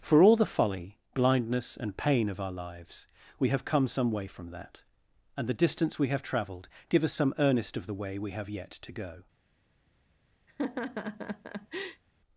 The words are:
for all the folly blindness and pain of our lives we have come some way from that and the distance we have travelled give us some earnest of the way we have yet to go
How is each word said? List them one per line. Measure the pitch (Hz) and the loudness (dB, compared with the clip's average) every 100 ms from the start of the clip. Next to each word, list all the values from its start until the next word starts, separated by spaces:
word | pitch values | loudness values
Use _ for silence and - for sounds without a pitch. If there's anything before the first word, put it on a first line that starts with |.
for | - 151 | 6 8
all | 196 | 10
the | 226 | 8
folly | 220 - 110 92 90 - _ | 4 2 0 0 -8 -16 _
blindness | - 127 131 113 123 - - | 2 4 4 2 -4 -4 -8
and | 156 - | -8 -2
pain | 151 135 104 | 0 2 0
of | 95 | -4
our | 95 | -6
lives | 90 87 87 85 - - _ - _ | -6 -10 -12 -16 -20 -20 _ -20 _
we | 127 | 0
have | 135 | 0
come | - 143 131 | 0 0 2
some | - 123 | 0 0
way | 107 98 | -2 -6
from | - 87 | -12 -12
that | 87 85 - _ _ _ _ _ - | -12 -14 -20 _ _ _ _ _ -6
and | 117 | -4
the | |
distance | 117 165 - 160 - | 2 0 2 -2 0
we | 131 | 0
have | 135 | 0
travelled | - 123 101 90 - - _ | -2 -4 -4 -10 -14 -20 _
give | 165 | 2
us | 151 | 2
some | - 135 - | 2 0 4
earnest | 143 123 107 - | 2 2 0 -8
of | 92 | -6
the | |
way | 98 101 98 | -8 -6 -6
we | 101 | -6
have | 95 101 | -6 -8
yet | 101 90 | -8 -10
to | - - | -16 -14
go | 90 90 85 - _ _ _ _ _ _ _ _ _ _ _ _ - 285 262 240 - - 208 - 208 - 202 202 359 370 - _ _ _ | -10 -10 -12 -20 _ _ _ _ _ _ _ _ _ _ _ _ -8 -6 -6 -8 -8 -10 -12 -12 -12 -12 -16 -12 -12 -12 -14 _ _ _